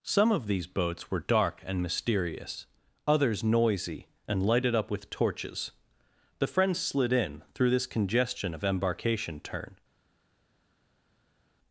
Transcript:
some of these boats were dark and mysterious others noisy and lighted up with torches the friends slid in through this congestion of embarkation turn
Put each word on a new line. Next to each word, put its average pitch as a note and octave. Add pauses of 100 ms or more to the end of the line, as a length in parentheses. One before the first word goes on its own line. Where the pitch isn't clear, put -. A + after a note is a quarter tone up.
some A3
of C#3
these F#2+
boats E2+
were F#2
dark G2+
and F#2
mysterious F2 (400)
others B2+
noisy A2 (200)
and G2
lighted A#2+
up A2
with -
torches - (640)
the C3+
friends F#3+
slid B2+
in E2 (120)
through B2
this B2
congestion G#2
of E2
embarkation F#2+
turn - (1900)